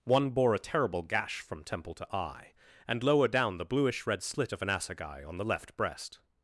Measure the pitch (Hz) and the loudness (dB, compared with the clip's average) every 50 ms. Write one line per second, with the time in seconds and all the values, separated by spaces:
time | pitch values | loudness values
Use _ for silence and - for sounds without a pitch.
0 | _ 117 123 135 143 135 120 131 131 120 107 95 - - - 160 135 101 85 87 | _ 6 4 4 4 2 2 4 4 4 4 2 0 0 0 2 2 2 0 -2
1 | 82 80 107 110 101 - - - - - 104 80 76 - - 87 82 87 82 - | -2 0 -2 -2 -2 -2 -8 -10 -8 -10 -12 -12 -8 -8 -8 -8 -6 -10 -10 -10
2 | 90 - - 98 87 76 69 - - - _ _ - - - - - - 113 117 | -8 -6 -4 -4 -4 -4 -8 -12 -18 -20 _ _ -20 -20 -20 -18 -6 -4 -4 0
3 | 120 143 147 147 135 113 117 131 127 107 92 85 85 - 123 143 143 127 117 - | 4 4 6 6 6 4 4 2 2 2 0 -4 -4 -2 2 2 2 2 0 -2
4 | - 117 104 92 - - - 147 123 - 104 95 95 98 98 87 - - 92 - | -2 -2 -2 -2 -4 -6 -4 -4 -2 -4 -4 -4 -2 -2 -2 -2 -2 -8 -8 -8
5 | 87 76 71 67 71 76 87 87 104 110 98 78 - - - - 110 87 73 - | -8 -10 -10 -12 -10 -8 -6 -4 0 0 0 -2 -2 -12 -4 -2 -2 -2 -2 -8
6 | - - - - _ _ _ _ | -14 -16 -16 -20 _ _ _ _